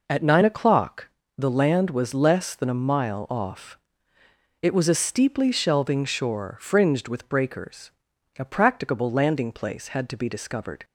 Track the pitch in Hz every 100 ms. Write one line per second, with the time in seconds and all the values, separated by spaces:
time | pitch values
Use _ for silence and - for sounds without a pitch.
0 | - 143 151 160 214 - 233 170 95 -
1 | - _ _ - 135 123 147 175 185 127
2 | 123 135 151 180 - - - 123 131 143
3 | 120 101 - 123 95 - - - _ _
4 | _ _ _ _ _ _ 170 185 160 165
5 | - - 269 269 262 240 - 147 139 139
6 | 135 - 127 107 98 117 - 202 185 131
7 | - 120 - 139 135 - 90 - - _
8 | _ _ _ - 131 - 226 254 - 120
9 | 123 123 147 147 117 - 107 - - 135
10 | 127 113 120 107 - 117 101 73 -